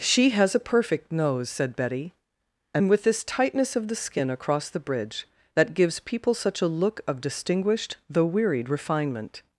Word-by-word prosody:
She 260 +1 +6
has 195 -2 +4
a - - +5
perfect 170 -13 0
nose," 145 -6 0
said 130 -1 -3
Betty,'' 130 +8 -4 0.6
and 195 -1 +3
with 210 0 +5
this 225 -1 +3
tightness 265 0 0
of 230 -3 -1
the 230 - -3
skin 140 -10 -2
across 145 +3 -2
the 180 - -6
bridge 125 -8 -5 0.3
that 160 0 +4
gives 175 -3 +3
people 235 0 -1
such 200 -3 -2
a 175 - +4
look 185 +6 -1
of 130 - -3
distinguished, 190 - -1
though 165 +1 +3
wearied, 170 - 0
refinement." 145 -6 -3
170 Hz, 175 wpm, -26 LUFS, 140-215 Hz, 0.6 s, She